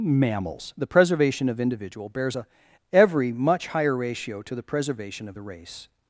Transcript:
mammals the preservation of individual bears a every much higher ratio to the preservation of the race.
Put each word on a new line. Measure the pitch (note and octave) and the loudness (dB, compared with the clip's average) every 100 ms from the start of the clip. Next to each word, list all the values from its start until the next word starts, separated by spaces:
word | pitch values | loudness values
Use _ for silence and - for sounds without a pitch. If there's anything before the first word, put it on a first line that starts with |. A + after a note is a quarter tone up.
mammals | G3+ C#3 B2+ G#2 F2+ - - - | 2 4 2 0 -6 -10 -16 -10
the | C#3 | 2
preservation | F3+ F3 E3 C#3+ - C3 | 4 6 4 2 2 -2
of | A#2 | 0
individual | B2 A2+ G2 A2 G#2 | -2 -4 -10 -12 -12
bears | C3 C3 B2+ | -6 -6 -6
a | A2 _ _ _ _ | -12 _ _ _ _
every | F3+ G#3 D#3+ B2 | 6 6 6 0
much | A#2 C#3+ F3 - | 0 2 2 0
higher | D#3+ D3+ B2+ | 0 0 0
ratio | A#2+ A#2 - G2+ | -4 -6 -8 -10
to | - A#2+ | -8 -10
the | |
preservation | - D3 C#3+ A#2 G2+ - G#2+ | -4 -4 -2 -6 -8 -12 -12
of | |
the | G2 | -12
race. | G2+ F2 F2 - - _ | -12 -14 -16 -18 -20 _